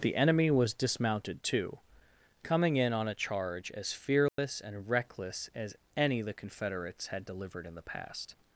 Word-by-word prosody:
The - - +2
enemy 160 -1 +6
was 125 -6 +5
dismounted, 115 -4 0
too, - - 0 0.6
coming 165 -1 +4
in 125 -2 +4
on 110 -1 0
a 105 - -1
charge 95 -3 -3
as 100 -2 -3
fearless 140 -1 +2
and 100 0 -11
reckless 120 -6 -1
as 110 -3 -7 0.2
any 140 -6 +3
the 105 -1 -5
Confederates 95 -3 -6
had 95 0 -6
delivered 95 -2 -9
in 85 - -13
the 85 - -13
past. - - -8
110 Hz, 160 wpm, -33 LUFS, 95-130 Hz, 0.6 s, enemy